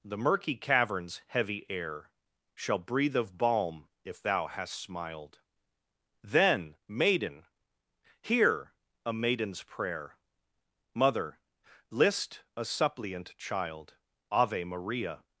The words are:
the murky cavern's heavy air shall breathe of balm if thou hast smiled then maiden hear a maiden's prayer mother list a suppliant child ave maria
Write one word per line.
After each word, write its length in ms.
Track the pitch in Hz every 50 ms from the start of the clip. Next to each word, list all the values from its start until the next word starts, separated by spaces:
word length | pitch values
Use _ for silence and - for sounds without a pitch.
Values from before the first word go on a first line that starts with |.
| _
the 140 | 101 101
murky 380 | 101 120 143 190 185 - 165 131
cavern's 640 | - - - 135 127 120 107 104 92 87 85 - - _
heavy 420 | _ - 127 110 98 104 101 - -
air 420 | 98 90 85 80 76 76 - _ _ _ _ _ _ _ _ _ _
shall 240 | - - - 107 92
breathe 360 | 90 - 120 135 143 147 131
of 220 | 127 113 98 90
balm 520 | 85 120 117 117 110 95 85 82 78 73 _ _ _ _
if 180 | 95 90 -
thou 260 | - 104 98 92 82
hast 260 | 73 - 95 92 - -
smiled 640 | - - - 90 87 85 82 80 78 76 76 - _ _ _ _ _ _ _ _ _ _ _ _ _ _ _ _ _ -
then 520 | 101 110 156 190 190 147 101 82 78 78 _ _
maiden 580 | - 104 120 160 202 196 156 110 85 71 73 - _ _ _ _ _ _ _ _ _ _ _ _ _ _ _
hear 520 | - - 233 247 214 147 90 73 67 - _ _ _ _ _ _ _
a 80 | 120 113
maiden's 500 | 113 117 120 123 113 110 101 90 - -
prayer 540 | _ - - 104 92 85 78 76 73 - _ _ _ _ _ _ _ _ _ _ _ _ _ _ _ _
mother 460 | 117 131 139 117 107 85 78 - _ _ _ _ _ _ - - - _ _
list 540 | 110 117 156 202 196 - - - - - _ _ _
a 80 | 117 113
suppliant 720 | - - - 160 143 - - 110 98 92 90 90 - -
child 600 | _ - - 110 95 90 82 80 78 78 - _ _ _ _ _ _ _ _
ave 320 | 104 113 123 104 107 92 87
maria 600 | 90 90 90 90 101 120 127 104 85 78 - _ _ _ _